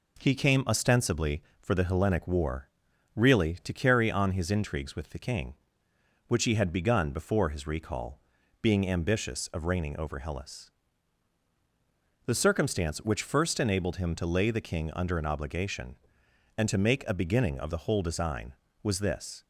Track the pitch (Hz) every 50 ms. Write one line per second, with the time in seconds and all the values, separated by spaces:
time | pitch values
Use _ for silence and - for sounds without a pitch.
0 | _ _ _ - - 143 131 - - 143 135 135 135 - 113 - - - 123 123
1 | - - 87 78 80 76 73 71 _ _ _ _ _ - 101 87 90 87 95 90
2 | 98 101 90 80 - - 90 90 82 67 62 67 - _ _ _ _ _ _ _
3 | _ _ _ - 113 135 135 104 82 80 87 - _ - 104 - - 131 127 120
4 | 113 110 - 98 98 95 92 95 85 85 104 104 101 - - 71 69 67 - 87
5 | 76 - - 85 - - 123 95 65 62 65 _ _ _ _ _ _ _ _ _
6 | _ _ _ _ _ _ 120 113 - 127 110 110 101 87 80 95 82 113 120 107
7 | 80 73 67 78 - - 110 110 95 76 76 71 69 78 78 80 - - - 62
8 | 60 60 67 _ _ _ _ _ _ _ _ _ - 113 104 98 98 90 92 87
9 | 82 98 110 110 - - 64 - - - - 90 78 85 90 90 80 73 73 -
10 | 80 78 - 69 69 78 73 65 64 - - - - _ _ _ _ _ _ _
11 | _ _ _ _ _ _ _ _ _ _ _ _ _ _ _ _ _ _ _ _
12 | _ _ _ _ _ - 117 - - 196 202 - 156 131 - - 87 78 - -
13 | - 110 107 - - - - 143 165 165 - - 147 110 95 95 85 90 82 95
14 | 92 85 82 - 87 85 85 92 101 117 110 110 - - 98 82 78 80 - -
15 | 90 87 90 82 78 78 76 71 73 71 - 85 95 101 - - 62 64 65 _
16 | _ _ _ _ _ _ _ _ _ _ _ - 110 107 - 98 98 110 131 131
17 | - - 101 87 87 80 98 127 127 82 69 65 69 76 82 80 - - 110 104
18 | 87 85 87 - 85 80 69 57 55 60 - _ _ _ _ _ - 107 98 92
19 | 104 98 67 - - - - - _